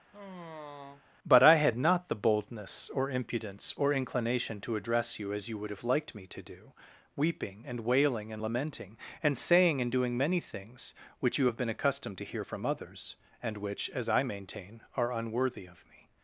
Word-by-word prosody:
But - - +8
I 160 +1 +11
had 150 -7 +3
not 175 +6 +2
the - - 0
boldness 105 0 -1
or 135 0 -1
impudence 115 -5 -3
or 145 0 +2
inclination 125 -4 -1
to 115 - -4
address 115 +2 0
you 100 -1 -5
as 105 +2 -2
you 110 - -5
would 105 0 -6
have 105 +1 -9
liked 130 +3 0
me 100 -3 -11
to - - -10
do, - - -16 0.4
weeping 140 - -2
and 120 -1 -5
wailing 120 -2 +1
and 110 0 -7
lamenting, 115 -2 -4 0.2
and 145 -4 +2
saying 170 +2 +5
and 120 -1 -1
doing 125 -1 0
many 160 +8 +2
things 115 - -4 0.2
which 125 - +1
you 135 - +3
have 120 -2 +1
been 125 -2 -2
accustomed 130 -4 0
to - - -6
hear - - -5
from - - -7
others, - - -3 0.3
and 110 -3 -4
which, 100 0 -1
as - - -3
I - - +4
maintain, 100 +2 -7 0.2
are 120 0 +1
unworthy 115 -2 -2
of 90 0 -19
me. - - -25
120 Hz, 185 wpm, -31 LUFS, 105-135 Hz, 0.4 s, I